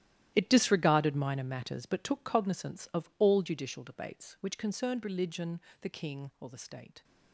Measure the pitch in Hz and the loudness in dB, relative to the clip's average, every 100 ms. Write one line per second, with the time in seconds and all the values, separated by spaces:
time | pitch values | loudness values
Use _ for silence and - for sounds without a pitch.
0 | _ _ _ - 185 254 - 190 160 151 | _ _ _ 0 6 6 6 4 6 6
1 | 151 143 139 135 131 131 - 127 - 185 | 4 0 -2 -4 -4 -8 -6 -10 -4 -6
2 | - 285 - 226 196 180 139 175 - 170 | -2 -4 0 0 0 -4 -6 -12 -6 -6
3 | - _ 202 202 180 147 135 - 123 - | -6 _ 6 6 2 -6 -6 -10 -14 -10
4 | - - - - - - 214 196 247 247 | -10 -12 -20 -10 -8 -4 -6 -4 -4 -4
5 | 214 185 180 170 170 170 _ _ 185 - | -4 -2 -4 -2 -6 -6 _ _ -12 -8
6 | 156 139 139 _ 131 127 - 127 120 - | -8 -8 -12 _ -14 -14 -14 -16 -16 -20
7 | _ _ _ | _ _ _